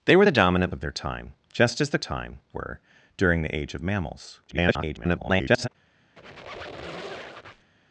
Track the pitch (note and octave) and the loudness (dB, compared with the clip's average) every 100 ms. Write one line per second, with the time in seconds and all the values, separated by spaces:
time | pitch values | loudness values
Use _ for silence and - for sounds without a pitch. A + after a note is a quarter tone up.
0 | - F3 G#3 B2+ F2+ F2+ F2 C#2 C#2+ - | 6 6 6 6 4 4 0 -2 -8 -6
1 | D2 A#1+ A#1+ - _ - A#2 - D3 D#3 | -8 -8 -12 -20 _ 2 2 2 -2 -2
2 | - C2 A#1+ A#1 _ - - - _ _ | -4 -8 -8 -16 _ -12 -10 -12 _ _
3 | _ - F#2 E2 D#2 D2+ C#2+ - E2+ G#2 | _ 2 4 4 0 -4 -6 -6 -4 -4
4 | C#2+ - - - _ - F2 - D#2 - | -4 -10 -18 -20 _ 0 2 2 -4 -4
5 | F2 F2 - F#2+ D2 B2 - _ _ _ | 0 0 0 0 2 0 0 _ _ _
6 | _ - - - - - - - - - | _ -20 -20 -20 -16 -14 -14 -14 -12 -12
7 | - - - - - - _ _ _ | -12 -14 -16 -18 -20 -20 _ _ _